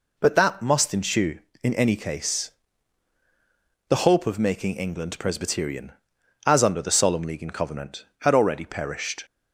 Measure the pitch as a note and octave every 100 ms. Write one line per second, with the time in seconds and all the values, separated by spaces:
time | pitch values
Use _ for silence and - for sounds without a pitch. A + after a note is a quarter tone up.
0 | _ _ D3 E3 F#3+ - B2 D3 - G3
1 | F#3+ A2+ F2 D2+ _ _ B2 A#2+ A#2+ G2+
2 | F#2 D2+ - - - _ _ _ _ _
3 | _ _ _ _ _ _ _ _ _ B2+
4 | F3 F3+ C#3+ G2+ G#2 F#2 G2 F2 F#2 E2
5 | E2 - F#2+ E2 F#2 - D2+ C2+ C2 _
6 | _ _ _ _ - D3 A2+ E2+ F2 -
7 | F#2+ F2 E2 D#2+ E2 - D#2 D2 C#2 -
8 | - _ C#3+ C3+ G2+ D2+ - - C#2+ D2
9 | - - - _ _